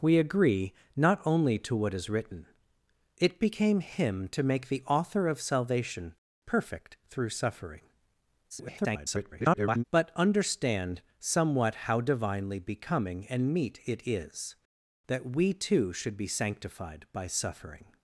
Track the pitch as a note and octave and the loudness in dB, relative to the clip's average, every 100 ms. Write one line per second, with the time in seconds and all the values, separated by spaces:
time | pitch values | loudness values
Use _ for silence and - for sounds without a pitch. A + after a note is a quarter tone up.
0 | D#3 E3 D3+ G3 E3 F#2+ F#2+ _ _ - | 6 4 4 4 4 4 -2 _ _ 2
1 | D#3+ G3+ D#3+ E3 D3 G#2 - A#2 G#2 F#2+ | 4 4 2 4 4 2 0 0 0 -2
2 | F2 A2 - F2 D#2 _ _ _ _ _ | -2 -4 -4 -14 -16 _ _ _ _ _
3 | _ _ F3+ - G#3+ - G#3+ G3+ - - | _ _ 0 2 -2 2 2 2 0 0
4 | C3+ F#2+ F#2+ - C3+ C3+ C3 C3+ - D3 | 0 0 -4 0 0 0 -2 -6 0 0
5 | E3+ G#3 E3+ C#3+ - C3+ A#2+ B2 A#2 - | 2 0 0 -2 0 0 2 0 0 -8
6 | E2 - _ _ - A#3 - E2 - - | -10 -14 _ _ -2 -2 0 -12 -12 -20
7 | _ - A#2 - A#2+ - F2 D2+ _ _ | _ -4 -4 -2 -4 -4 -14 -14 _ _
8 | _ _ _ _ _ - - - F#3 G#2+ | _ _ _ _ _ -14 -14 -4 -2 -2
9 | D2 G2+ - - C3+ F3 G#2 A#2 A#2+ E3 | -4 -6 -6 -2 0 2 0 0 2 0
10 | E3 - F#3 G#3 F#3 - C3 G#2 F2+ F2 | 0 0 2 2 0 -2 0 0 -2 -6
11 | _ _ - F3 D#3+ C3+ A2+ - - A#2 | _ _ -2 2 2 4 2 0 -2 0
12 | A#2+ C3 G#2+ G2 G2 G2 F2 G#2 - E3 | 2 0 0 -2 -4 -6 -6 -10 -2 -2
13 | F#2+ F2+ G2+ B2 B2+ F3 A#2 - - A2+ | -2 -4 -4 0 0 0 -2 -4 -6 -4
14 | - G#2 D2+ - - - _ _ _ _ | -2 -2 -4 -12 -12 -14 _ _ _ _
15 | - B2+ B2+ C3 F#3+ F#3+ - F#3+ A#2+ - | -6 -6 -2 0 2 0 2 2 2 -2
16 | A#2 G2+ G2+ - G#2+ G#2 - - F2 D#2 | -6 -4 -6 -2 -2 -2 -10 -10 -12 -12
17 | - - F2+ - G2 - E2+ - G2 _ | -12 -8 -6 -4 -4 -8 -14 -16 -20 _